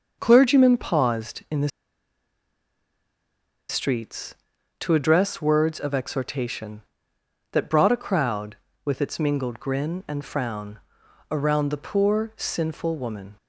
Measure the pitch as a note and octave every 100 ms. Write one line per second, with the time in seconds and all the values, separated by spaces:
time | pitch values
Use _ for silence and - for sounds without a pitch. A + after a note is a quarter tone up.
0 | _ _ - A#3+ C4 C#4 B3+ B3 - E3
1 | B2 A2+ A2+ - - D3 C#3+ _ _ _
2 | _ _ _ _ _ _ _ _ _ _
3 | _ _ _ _ _ _ - - - A#2+
4 | A2+ - - - _ _ _ _ - D#3+
5 | D3+ E3 G3 - D3+ D3+ D#3+ D#3 D3 C3+
6 | - C#3 B2+ C3+ B2 - G#2+ G#2 _ _
7 | _ _ _ _ _ - G3+ D#3 F#3 A#3+
8 | - F3+ C3 G#2 G#2+ - _ _ - C3
9 | C#3 - D3+ C#3+ B2+ A#2 C#3 C3+ D3 F3+
10 | - D3 - D3 B2 G#2+ G#2 A2 _ _
11 | _ _ _ D3+ D3 D3+ D3 C#3 - G3+
12 | G3+ G#3+ A3 - - - D#3+ D#3 E3 D#3+
13 | B2 G#2+ G2 G#2